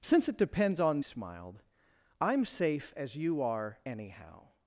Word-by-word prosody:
"Since 325 -1 +5
it - - -4
depends 200 -2 +3
on 155 -4 +4
smiled, 90 -6 -9 0.6
"I'm 255 +2 +3
safe 155 -7 -1
as 140 -1 -7
you 160 -2 0
are 110 -2 -2
anyhow. 110 -6 -12
145 Hz, 140 wpm, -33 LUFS, -, 0.6 s, Since